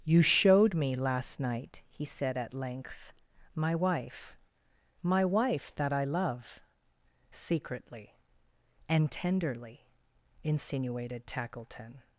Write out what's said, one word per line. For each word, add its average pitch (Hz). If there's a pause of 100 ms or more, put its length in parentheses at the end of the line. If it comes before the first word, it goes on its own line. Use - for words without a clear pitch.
"You 165
showed 196
me 139
last 127
night," 127
he -
said 131
at 127
length, 131 (400)
"my 160
wife; 165 (640)
my 185
wife 196
that 143
I 139
love; 139 (720)
secretly" - (720)
"And 156
tenderly," 135 (560)
insinuated 123
Tackleton. 117 (160)